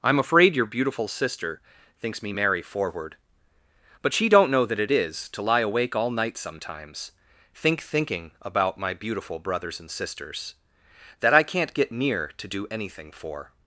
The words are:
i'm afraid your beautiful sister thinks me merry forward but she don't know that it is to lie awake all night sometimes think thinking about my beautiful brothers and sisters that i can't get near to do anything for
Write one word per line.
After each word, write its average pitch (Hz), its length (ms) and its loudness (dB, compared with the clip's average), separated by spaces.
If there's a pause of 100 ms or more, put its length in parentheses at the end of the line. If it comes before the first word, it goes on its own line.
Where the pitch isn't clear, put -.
i'm 139 160 4
afraid 170 360 6
your 123 100 2
beautiful 117 420 -2
sister 85 540 -6 (380)
thinks 113 240 -6
me 104 100 -6
merry 98 300 0
forward 85 560 -4 (840)
but 139 120 0
she 226 160 0
don't 196 220 8
know 131 140 4
that 107 140 -2
it 104 120 -2
is 101 400 0
to - 120 -8
lie 113 180 4
awake 117 360 0
all 113 140 0
night 113 280 -2
sometimes 78 760 -12 (420)
think 160 260 0
thinking 101 500 -4 (120)
about 95 360 0
my 92 160 -2
beautiful 98 460 -6
brothers 87 400 -4
and 80 100 -18
sisters - 640 -10 (680)
that 117 140 6
i 156 80 10
can't 170 320 -2
get 139 160 2
near 113 480 -2
to - 80 -12
do 98 240 -6
anything 95 400 -8
for 73 420 -12 (160)